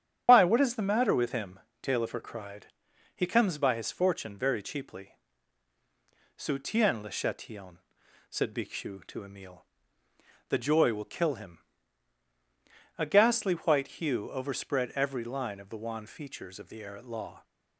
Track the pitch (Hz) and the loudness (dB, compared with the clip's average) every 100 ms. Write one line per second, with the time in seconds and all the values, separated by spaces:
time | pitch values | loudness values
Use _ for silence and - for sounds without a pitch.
0 | _ _ - 240 175 240 262 226 196 214 | _ _ 8 10 10 4 2 0 0 2
1 | 240 139 120 120 98 92 _ _ - 123 | 2 2 2 -2 -6 -12 _ _ -2 0
2 | 113 120 - 113 101 104 - _ _ _ | 0 -4 -8 -10 -10 -14 -18 _ _ _
3 | _ _ 175 233 208 147 139 117 110 - | _ _ 2 2 2 2 0 0 -4 0
4 | 185 - 110 101 131 117 - 143 - 95 | 0 0 -8 -2 -2 -2 -4 -10 -10 -14
5 | 98 _ _ _ _ _ _ _ _ _ | -16 _ _ _ _ _ _ _ _ _
6 | _ _ _ - - 135 - 220 214 113 | _ _ _ -10 -4 -4 -2 2 2 0
7 | 104 - 120 104 - 107 95 90 _ _ | -6 -4 -4 -4 -12 -12 -14 -20 _ _
8 | _ - _ - 117 107 104 - 107 98 | _ -20 _ -4 -2 -2 -6 -8 -8 -10
9 | - 117 98 98 95 90 _ _ _ _ | -10 -12 -10 -14 -16 -16 _ _ _ _
10 | _ _ _ _ _ 131 120 156 135 104 | _ _ _ _ _ -2 2 4 4 2
11 | 107 - 165 113 95 85 _ _ _ _ | -6 -2 -2 -2 -10 -16 _ _ _ _
12 | _ _ _ _ _ _ _ - _ - | _ _ _ _ _ _ _ -20 _ -8
13 | 147 202 233 226 202 175 - 143 135 - | 6 6 6 2 0 0 4 2 2 -6
14 | 160 117 107 139 131 131 - 135 123 139 | -2 0 -2 -6 -4 -6 -2 -2 0 -2
15 | 135 135 117 135 120 101 98 110 113 113 | -2 -2 -4 -4 -4 -6 -10 -8 -6 -6
16 | 107 - 139 - 92 95 95 110 101 101 | -10 -12 -12 -10 -12 -12 -14 -12 -12 -12
17 | 123 113 92 - _ _ _ | -8 -8 -8 -12 _ _ _